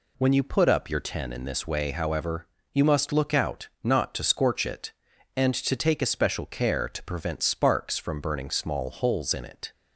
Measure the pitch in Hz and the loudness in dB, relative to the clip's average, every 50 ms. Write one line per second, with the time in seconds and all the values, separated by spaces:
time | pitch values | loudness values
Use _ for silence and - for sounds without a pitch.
0 | _ _ _ _ 131 135 139 135 135 - - 202 180 139 101 71 - - 78 76 | _ _ _ _ 4 6 6 4 2 2 4 4 6 6 4 2 2 -2 -4 -2
1 | - - - 80 67 62 60 62 64 67 65 - - - 78 76 73 73 69 87 | -2 -2 -4 -4 -4 -4 -6 -6 -6 -4 -6 -6 -4 -2 -2 0 0 -2 -2 -2
2 | 80 78 78 78 76 85 82 85 - _ _ _ _ _ _ 139 143 151 147 139 | -2 0 0 -2 -2 -2 -4 -4 -8 _ _ _ _ _ _ 2 4 4 4 2
3 | - - 147 151 147 - - 139 107 67 - _ - - _ _ - 110 131 127 | 2 0 0 0 0 2 0 0 0 0 -4 _ -14 -18 _ _ 0 2 2 2
4 | - - - - - - - - 135 127 113 - - - - - - - _ _ | 0 -2 -6 -6 -2 -2 0 2 2 0 0 0 -4 -6 -6 -8 -12 -18 _ _
5 | _ _ _ _ _ _ _ 131 135 131 123 - - - 131 117 - 160 156 - | _ _ _ _ _ _ _ 0 0 0 0 -2 -2 -2 -2 2 2 0 2 2
6 | - - - _ 117 101 - - 76 - - - 123 113 82 65 58 - - - | 0 -4 0 _ 0 0 0 -4 -8 -8 -4 -2 0 0 0 0 -2 -4 -6 -10
7 | - - 87 85 - 90 78 - - - - _ - 135 98 - - - - - | -8 -6 -6 -4 -4 -4 -4 -2 -2 -4 0 _ 2 4 4 2 0 -4 -8 -6
8 | - - 78 76 73 78 76 69 67 69 - - - 80 73 69 65 65 - - | -4 -4 -6 -4 -2 -2 -2 -2 -4 -4 -6 -4 -4 -2 -2 -2 -4 -6 -4 -2
9 | - 123 110 85 71 - - 69 60 - - _ - - _ _ _ _ _ | 0 0 0 0 -2 -4 -4 -6 -6 -12 -12 _ -14 -14 _ _ _ _ _